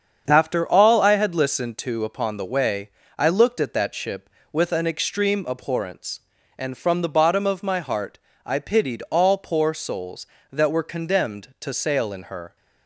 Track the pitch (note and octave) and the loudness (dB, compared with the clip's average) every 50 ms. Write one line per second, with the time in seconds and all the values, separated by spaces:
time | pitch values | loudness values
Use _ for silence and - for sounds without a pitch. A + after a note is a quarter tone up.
0 | _ _ _ _ _ - D3 D#3 D#3+ - - E3+ E3 - E3+ F#3 G#3 A3 A#3 G#3+ | _ _ _ _ _ 4 6 6 4 4 -2 -2 0 4 6 6 8 8 6 6
1 | E3 G#3 G#3 G3 G#3+ G3 E3+ E3+ D3 C3+ - - B2 A#2+ A2 - - C3+ A#2 A2+ | 4 4 4 2 0 -2 2 0 0 0 0 -4 -6 -6 -6 -8 -6 -4 -2 -2
2 | A2 A2 _ - B2 A2 G#2+ G2+ F#2+ F#2 A#2+ C#3 C3 A2+ G2+ G2+ G2+ _ _ _ | -4 -4 _ -4 -4 -4 -2 -6 -6 -2 -2 0 0 0 -2 -4 -8 _ _ _
3 | _ _ _ - C#3+ D#3+ F#3 G3+ A#3 B3 - - D3 B2 - A2+ G2+ G#2 - - | _ _ _ 0 0 2 6 6 4 4 4 -2 -4 -2 0 -2 -2 -2 -4 -8
4 | - A#2 G2 G2 _ _ _ _ _ _ - D3+ E3+ E3+ E3+ E3 E3 E3 D#3 - | -8 -6 -8 -8 _ _ _ _ _ _ 0 0 0 2 0 0 0 -2 -2 -2
5 | - - - G#3 G3+ G3+ G3+ G3+ D#3+ - B2+ - - - B2+ A#2 G2+ F#2 F2+ - | -6 -4 -2 0 0 0 0 -2 -2 -6 -8 -6 -4 -4 -2 -2 -2 -4 -8 -12
6 | - - - - _ _ _ _ _ _ _ - C3 C3 B2+ - - F3 E3+ F3 | -12 -14 -14 -14 _ _ _ _ _ _ _ -10 -8 -8 -8 -2 0 0 0 0
7 | E3+ D#3+ C#3 D#3 D#3 E3 F3 G3+ G3+ G3+ G3 F3+ G#3 G3 F#3+ F#3 D3+ C3+ A#2 G#2 | -2 0 2 2 2 4 2 2 0 -2 -4 -2 -4 -4 -4 -4 -2 -4 -4 -4
8 | G2+ - _ _ _ _ _ _ _ - C3 D3 - - G3 A3 F3+ C3+ A#2+ G#2+ | -4 -8 _ _ _ _ _ _ _ -4 -4 -4 -4 0 0 0 2 0 -6 -6
9 | - _ C#3+ E3+ F3+ F#3+ G3 G3 - - E3+ D#3 D#3 D#3 D#3 - - - A#2 F#2+ | -6 _ 0 2 4 4 2 0 -2 -2 0 0 0 0 -2 -4 -8 -6 -6 -6
10 | F#2 F2+ - - - _ _ _ _ _ - C#3+ D#3 D3+ D#3+ E3 D#3 - - E3+ | -6 -8 -10 -14 -16 _ _ _ _ _ 0 0 0 2 2 -2 -2 -2 -6 -6
11 | E3 D#3+ F#3+ F#3+ D3+ A2+ G#2 G#2 F#2+ - _ _ - C3+ B2+ - - D#3 C#3+ C3+ | -2 0 0 0 0 0 -4 -8 -12 -16 _ _ -10 -8 -6 -4 -2 0 0 0
12 | A#2 G#2 G2+ F#2+ F#2 - G2 F2+ F2 E2+ _ _ _ _ _ _ _ | 0 -2 -6 -10 -10 -10 -10 -10 -10 -12 _ _ _ _ _ _ _